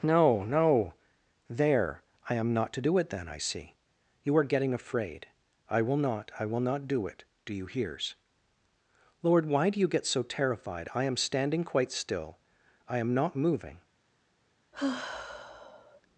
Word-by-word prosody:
No, 155 - +6
no; 145 -1 +4 0.5
there, 145 +2 +2 0.3
I 120 - 0
am 115 0 +1
not 115 -1 0
to 130 - -4
do 150 +8 +3
it 175 - 0
then, 95 -3 -7
I 75 -1 -10
see. - - -4 0.5
You 145 +2 +2
are 155 - +6
getting 135 -1 +1
afraid. 120 - -4 0.4
I 110 +1 +2
will 130 +5 +2
not, 120 -8 -1
I 110 - -2
will 115 +3 -2
not 135 +2 -1
do 135 -1 0
it; - - -14 0.2
do - - -7
you 95 -2 -7
hears? 95 - -4 1.1
Lord, 170 -1 +6
why 145 +5 +3
do 205 0 -1
you 185 -2 +4
get 160 -1 0
so 130 - +2
terrified. 120 - -3
I 125 - +1
am 135 -2 0
standing 145 +7 +1
quite 130 -5 +1
still; 80 0 -4 0.5
I 125 - -2
am 120 +1 0
not 140 +7 +1
moving. 155 +5 -1
130 Hz, 160 wpm, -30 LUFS, 115-150 Hz, 1.1 s, No